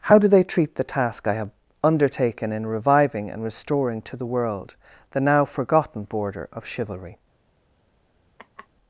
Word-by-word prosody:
How 210 - +9
do 210 -1 +6
they 195 -2 +7
treat 170 -4 0
the 130 - -1
task 125 -4 -2
I 100 - +1
have 110 -2 -6 0.3
undertaken 135 -8 +1
in 110 +1 -5
reviving 110 -1 +2
and 110 - -9
restoring 120 +1 -1
to - - -9
the 125 - -8
world 115 -5 -4 0.4
the 135 - -2
now 145 +1 +4
forgotten 140 -4 -1
border 100 -2 -6
of - - -12
chivalry? - - -9
125 Hz, 150 wpm, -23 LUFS, 110-145 Hz, 0.4 s, How